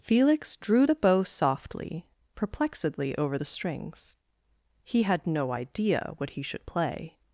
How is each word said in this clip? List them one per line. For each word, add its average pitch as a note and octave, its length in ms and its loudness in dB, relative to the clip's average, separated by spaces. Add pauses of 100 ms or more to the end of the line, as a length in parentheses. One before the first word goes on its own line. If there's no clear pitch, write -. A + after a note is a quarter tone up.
Felix C#4 540 4
drew B3 320 4
the D4+ 100 4
bow F#3+ 300 4
softly, - 800 -4 (300)
perplexedly D#3 800 -4
over C#3+ 200 -2
the C#3+ 120 -4
strings. - 720 -8 (680)
He A#3 200 0
had F#3+ 220 0
no C#3+ 280 0
idea D3 640 -2
what C#3+ 140 -6
he C#3+ 120 -10
should - 240 -10
play. D#3+ 500 -4 (180)